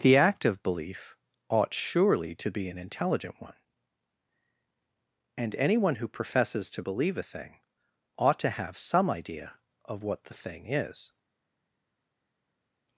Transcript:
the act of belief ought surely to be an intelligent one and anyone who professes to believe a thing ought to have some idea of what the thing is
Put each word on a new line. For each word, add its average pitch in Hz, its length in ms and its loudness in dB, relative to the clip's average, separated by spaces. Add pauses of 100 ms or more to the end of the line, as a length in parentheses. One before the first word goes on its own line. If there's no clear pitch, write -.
the 131 160 10
act 175 280 4
of 104 180 2
belief 87 520 -4 (320)
ought 110 280 2
surely 135 580 2
to - 160 -4
be 95 180 -4
an 90 120 -8
intelligent 104 600 -4
one - 140 -16 (1800)
and 113 160 -2
anyone 160 440 2
who 113 200 -8
professes 117 540 0
to - 100 -6
believe 123 380 -2
a 98 60 -6
thing - 360 -14 (580)
ought 127 220 4
to 135 100 0
have 92 280 -6
some 180 340 2
idea 82 440 -8 (320)
of 104 180 -8
what 101 220 -4
the - 100 -16
thing 85 320 -12
is 120 460 -4 (1800)